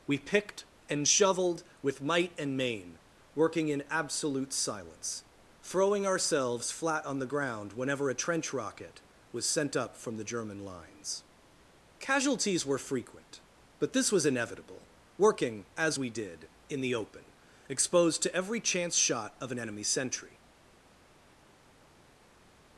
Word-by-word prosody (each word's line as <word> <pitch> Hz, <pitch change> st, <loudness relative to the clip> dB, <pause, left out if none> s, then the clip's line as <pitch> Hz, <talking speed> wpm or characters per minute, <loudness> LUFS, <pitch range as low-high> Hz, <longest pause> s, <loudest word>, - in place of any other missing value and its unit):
We 140 Hz, -, +2 dB
picked 205 Hz, +9 st, -1 dB, 0.2 s
and 145 Hz, -2 st, +1 dB
shoveled 180 Hz, +2 st, +6 dB, 0.2 s
with 140 Hz, 0 st, -2 dB
might 170 Hz, +4 st, +1 dB
and 140 Hz, -3 st, -3 dB
main, 100 Hz, -11 st, -3 dB, 0.4 s
working 160 Hz, +1 st, +2 dB
in 140 Hz, -1 st, -1 dB
absolute 145 Hz, -4 st, -1 dB
silence, 85 Hz, -5 st, -3 dB, 0.4 s
throwing 195 Hz, +2 st, +2 dB
ourselves 135 Hz, -11 st, +1 dB
flat 160 Hz, -1 st, -2 dB
on 135 Hz, 0 st, -4 dB
the 130 Hz, -, -4 dB
ground 120 Hz, -8 st, -4 dB
whenever 140 Hz, +3 st, -1 dB
a 125 Hz, -, -2 dB
trench 165 Hz, +3 st, -1 dB
rocket -, -, -8 dB, 0.3 s
was 115 Hz, -2 st, -2 dB
sent 150 Hz, -4 st, +1 dB
up -, -, -2 dB
from 120 Hz, -3 st, -9 dB
the 110 Hz, -, -7 dB
German 110 Hz, -2 st, -7 dB
lines. 90 Hz, -5 st, -9 dB, 0.8 s
Casualties 265 Hz, -, +2 dB
were 140 Hz, -1 st, 0 dB
frequent, 130 Hz, -3 st, -8 dB, 0.4 s
but 150 Hz, -, -1 dB
this 260 Hz, -2 st, +4 dB
was 185 Hz, -6 st, +4 dB
inevitable, 125 Hz, -6 st, -2 dB, 0.3 s
working, 175 Hz, -, +3 dB
as 160 Hz, -3 st, +2 dB
we 130 Hz, -2 st, -3 dB
did, 105 Hz, -8 st, -10 dB, 0.2 s
in 145 Hz, -2 st, -4 dB
the 125 Hz, -1 st, 0 dB
open, -, -, -7 dB, 0.4 s
exposed 170 Hz, +4 st, +4 dB
to 185 Hz, -, +1 dB
every 205 Hz, +6 st, -1 dB
chance 175 Hz, -3 st, +1 dB
shot -, -, +4 dB
of 135 Hz, -1 st, -8 dB
an 125 Hz, -, -5 dB
enemy 105 Hz, -3 st, -8 dB
sentry. -, -, -1 dB
140 Hz, 135 wpm, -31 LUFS, 120-175 Hz, 0.8 s, shoveled